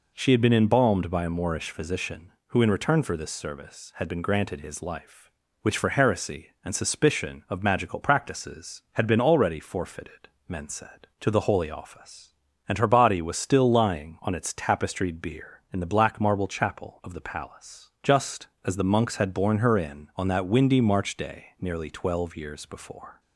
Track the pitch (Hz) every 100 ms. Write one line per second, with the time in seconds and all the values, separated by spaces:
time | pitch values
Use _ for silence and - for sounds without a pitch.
0 | _ - - 127 120 113 107 117 123 98
1 | 85 87 85 85 87 80 - - 78 90
2 | - - 87 _ _ 120 113 95 - 160
3 | 131 82 78 - 78 71 78 - - -
4 | 87 87 85 101 98 71 76 73 82 80
5 | - - _ _ _ _ 110 - 92 -
6 | 135 101 - 73 - _ 92 - - -
7 | 151 - 73 69 _ 92 101 92 92 -
8 | - 143 - - - - - - _ -
9 | 113 113 131 165 95 78 - 92 82 -
10 | - - - _ - 82 73 - - -
11 | - _ - 104 - 98 78 76 - -
12 | - - - _ _ _ - 104 113 120
13 | 117 92 82 - - 135 127 117 107 80
14 | 80 82 - 85 - - - 101 95 -
15 | 92 82 85 71 - - _ 95 85 101
16 | 110 - 104 101 98 - 104 - - -
17 | - 87 - 82 - - - - - _
18 | - 139 - - - _ - 92 95 104
19 | 113 - 98 92 101 107 120 107 76 73
20 | 73 - 95 95 92 120 135 135 110 101
21 | - - 73 69 - _ 92 82 78 -
22 | 92 87 87 82 73 76 - - - -
23 | - - _